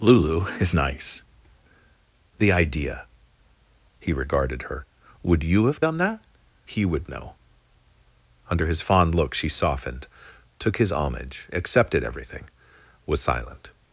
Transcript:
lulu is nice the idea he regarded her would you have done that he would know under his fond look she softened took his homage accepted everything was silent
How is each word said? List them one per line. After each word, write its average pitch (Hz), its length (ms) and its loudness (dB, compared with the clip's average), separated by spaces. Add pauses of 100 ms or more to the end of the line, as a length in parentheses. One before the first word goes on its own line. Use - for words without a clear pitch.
lulu 92 440 6 (120)
is 95 140 2
nice 69 520 -2 (1120)
the 101 160 4
idea 76 520 -2 (920)
he 87 140 -2
regarded 67 580 -2
her 69 160 -10 (380)
would 82 180 4
you 98 240 4
have 147 140 -2
done 160 180 0
that 202 240 0 (460)
he - 180 -4
would 80 240 -2
know - 280 -12 (1120)
under 87 160 0
his 82 160 -2
fond 90 320 4
look 80 180 0
she - 160 -2
softened 67 580 -2 (520)
took - 180 -2
his 98 160 2
homage 69 580 -6
accepted - 540 2
everything 60 400 -10 (600)
was 73 160 0
silent 60 480 -4 (220)